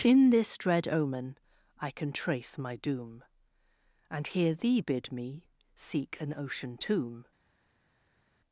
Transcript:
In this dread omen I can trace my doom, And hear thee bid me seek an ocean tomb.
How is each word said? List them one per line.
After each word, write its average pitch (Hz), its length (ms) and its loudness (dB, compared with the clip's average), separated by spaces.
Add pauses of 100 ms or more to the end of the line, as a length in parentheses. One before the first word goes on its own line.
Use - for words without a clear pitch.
In 262 280 8
this 226 260 2
dread 175 300 2
omen 131 500 -2 (400)
I 143 140 -6
can 147 200 -6
trace 139 460 -4
my 127 180 -6
doom, 120 480 -6 (840)
And 151 160 -6
hear 165 300 2
thee 240 260 2
bid 127 300 -2
me 127 360 -10 (280)
seek - 440 -4
an 151 160 -6
ocean 127 440 -8
tomb. 120 480 -4 (1300)